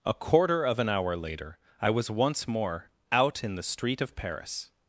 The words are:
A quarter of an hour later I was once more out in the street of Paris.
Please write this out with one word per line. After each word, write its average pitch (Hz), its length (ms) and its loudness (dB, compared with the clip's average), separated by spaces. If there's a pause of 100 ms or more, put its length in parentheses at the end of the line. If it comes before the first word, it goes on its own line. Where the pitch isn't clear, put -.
A - 120 0
quarter 170 500 4
of 120 140 2
an 113 100 2
hour 95 260 2
later 80 440 -8 (220)
I 104 80 4
was 113 200 0
once 127 380 0
more 104 420 -4 (220)
out 127 320 2
in 98 120 -4
the 87 60 -6
street - 380 -4
of - 160 -4
Paris. - 560 -8 (160)